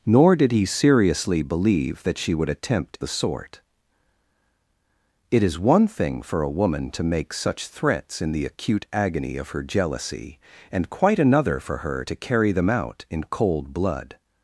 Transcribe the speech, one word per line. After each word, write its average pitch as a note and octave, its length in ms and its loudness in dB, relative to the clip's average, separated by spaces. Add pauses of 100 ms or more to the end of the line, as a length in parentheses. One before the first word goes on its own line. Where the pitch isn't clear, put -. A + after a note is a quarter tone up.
Nor D3 300 6
did D3 160 2
he G#2+ 140 4
seriously F#2+ 760 2
believe E2 600 0
that F2 140 -2
she - 160 -2
would D#2 160 0
attempt - 500 -4
the - 80 -6
sort. - 540 -6 (1700)
It A2+ 120 4
is E2 160 -2
one E3 280 4
thing C2+ 340 -2
for E2 200 -2
a C#2+ 80 0
woman D2+ 420 -2
to F2 120 -4
make E2 280 -2
such - 360 -6
threats - 520 -4
in D#2+ 120 -2
the D2+ 140 -2
acute - 460 -4
agony E2 460 -2
of C2+ 120 -8
her D2 120 -6
jealousy, C#2+ 760 -6 (320)
and F2+ 180 -2
quite G3+ 300 2
another B2+ 400 4
for C#2+ 180 -8
her C2+ 260 -6
to - 120 -8
carry A2 360 0
them F2+ 180 2
out E2+ 400 -6
in D#2+ 140 -6
cold D2+ 480 -2
blood. C#2+ 440 -4 (280)